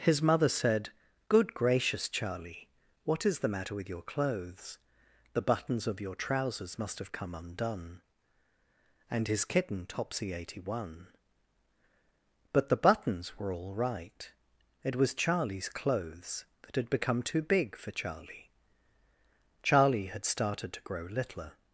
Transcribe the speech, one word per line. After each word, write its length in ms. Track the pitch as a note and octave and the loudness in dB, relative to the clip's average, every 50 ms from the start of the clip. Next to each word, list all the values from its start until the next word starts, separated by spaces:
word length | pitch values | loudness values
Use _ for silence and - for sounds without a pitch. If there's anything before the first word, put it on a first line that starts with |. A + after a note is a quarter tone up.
His 180 | - F3 D#3 C#3+ | 6 4 4 6
Mother 300 | D#3 D#3+ D#3+ D#3+ D#3+ C#3 | 6 4 6 6 6 4
said, 400 | - - - A#2+ A2 A2 G#2 - - _ _ _ _ _ _ _ | 4 4 2 4 2 2 0 -4 -16 _ _ _ _ _ _ _
"Good 240 | G#3+ A3 G#3+ - - | 6 6 6 4 0
gracious, 560 | - A#2+ B2 B2+ B2+ - - - G2 - - | 2 4 4 6 4 4 0 -2 -2 -6 -4
Charlie! 640 | - - - G2 F2+ F2 E2 F2 E2+ - - _ _ _ _ _ _ _ _ | -4 -4 -4 -4 -4 -6 -8 -12 -14 -16 -18 _ _ _ _ _ _ _ _
What 200 | D#3 D#3+ D#3+ - | 0 0 2 2
is 160 | G#3 E3+ - | 0 0 2
the 140 | - A2+ G2+ | -2 0 0
matter 220 | F#2+ F#2 - G#2 | -2 -4 -4 -6
with 120 | G2+ F#2 | -6 -6
your 140 | F#2+ F2+ E2 | -6 -8 -10
clothes? 800 | - - - C#3+ C#3+ C#3 A#2+ G2 F2+ F2+ F2+ - - - - _ _ _ _ _ _ _ _ _ _ _ _ | -10 -6 -2 0 0 0 0 -2 -4 -8 -12 -12 -14 -16 -16 _ _ _ _ _ _ _ _ _ _ _ _
The 100 | A#2 F#2+ | 0 4
buttons 420 | - A#2 - - - B2+ A2+ - | 4 4 4 2 -2 -2 0 0
of 160 | A#2 G2+ G2 | -2 -4 -2
your 140 | G2+ F#2+ F#2 | -6 -8 -6
trousers 640 | - - - C3+ C3 C3+ C3 A2 - F#2+ F2+ - | -6 -2 0 0 0 0 -2 -4 -4 -8 -8 -6
must 220 | - A2 G2+ - - | -6 -6 -6 -6 -8
have 120 | G#2+ - | -8 -10
come 220 | - - G2+ F2+ F2 | -8 -8 -6 -6 -6
undone." 680 | E2 E2 E2+ F2 - A#2 A#2 A2 F#2 E2+ E2+ F2 F2+ _ _ _ _ _ _ _ _ _ _ _ _ _ _ _ _ _ _ _ _ _ _ | -8 -10 -10 -6 -4 -4 -4 -4 -6 -8 -10 -14 -16 _ _ _ _ _ _ _ _ _ _ _ _ _ _ _ _ _ _ _ _ _ _
AND 180 | A#2+ A#2 A2+ | -2 -2 0
HIS 160 | G#2 G#2+ G#2 - | 0 0 -2 -2
KITTEN 440 | - - A#2+ - - G#2 F#2 F2+ | 2 2 0 2 2 -6 -6 -6
TOPSY 440 | - - - A#2 - - - A2+ F#2+ | -8 -6 -6 -6 -6 -6 -6 -6 -4
eighty 500 | F2 F2 E2+ - - - F2+ F#2+ G#2+ A#2+ | -6 -6 -8 -10 -12 -10 -8 -6 -6 -6
one 260 | G#2+ E2+ D#2+ E2 F2+ - _ _ _ _ _ _ _ _ _ _ _ _ _ _ _ _ _ _ _ _ _ _ _ _ _ _ _ _ - | -6 -8 -12 -14 -18 -20 _ _ _ _ _ _ _ _ _ _ _ _ _ _ _ _ _ _ _ _ _ _ _ _ _ _ _ _ 2
But 160 | C#3+ - - | 2 4 4
the 80 | B2+ | 0
buttons 600 | - - F3 G#3+ - - - G2 F2 F2 - - | 6 6 6 6 6 0 -2 -2 -2 -6 -10 -10
were 140 | - - G2 | -6 -4 -4
all 220 | F#2 E2+ F2+ F#2+ G2 | -4 -4 -6 -6 -4
right. 580 | G#2+ A#2+ B2+ A#2 F2 - - _ _ - - _ _ _ _ _ _ _ _ _ _ - | -2 -2 -2 -2 -6 -10 -14 _ _ -18 -18 _ _ _ _ _ _ _ _ _ _ -6
It 120 | C3+ B2 | -4 2
was 180 | B2 C3+ B2 - | 4 2 2 2
Charlie's 540 | - - E3 F3 F3+ D3+ G#2 G2 F#2+ - | -2 0 0 0 0 0 -2 -4 -6 -8
clothes 800 | - - - - C#3 C3 G#2 F2 D#2+ D#2+ E2+ F2+ - - - - _ _ _ | -8 -10 -2 0 0 0 0 -2 -6 -12 -14 -12 -12 -12 -12 -12 _ _ _
that 140 | - - - | -20 -4 -4
had 120 | C3+ B2 | -4 0
become 340 | - - A#2+ - - A#2 B2 | 0 0 0 2 0 0 0
too 200 | B2 - - D#3+ | -2 0 -2 -2
big 340 | D#3 - G3 F#3+ D3 G2+ - | 2 2 2 2 2 0 -6
for 160 | - - - | -12 -12 -8
Charlie. 600 | - - - F2+ D#2+ D#2+ E2+ - - - - _ _ _ _ _ _ _ _ _ _ _ _ _ _ _ _ _ _ _ _ _ _ _ | -8 -6 -6 -6 -8 -10 -12 -16 -16 -18 -18 _ _ _ _ _ _ _ _ _ _ _ _ _ _ _ _ _ _ _ _ _ _ _
Charlie 440 | - - D3 C#3 C#3 C#3 C3 G#2+ F#2+ | 0 6 8 8 8 8 4 2 -2
had 180 | F#2 - - - | -4 -8 -4 -4
started 480 | - - - A#2 G#2 G#2 - - F#2+ | -4 0 0 0 0 0 -4 -6 -8
to 100 | - - | -10 -12
grow 260 | _ - G2 E2+ E2+ F2+ | _ -6 -6 -6 -6 -4
littler. 440 | G#2 B2 B2 - - F#2 D#2+ D2+ - _ _ _ | -4 -4 -4 -4 -6 -10 -10 -10 -14 _ _ _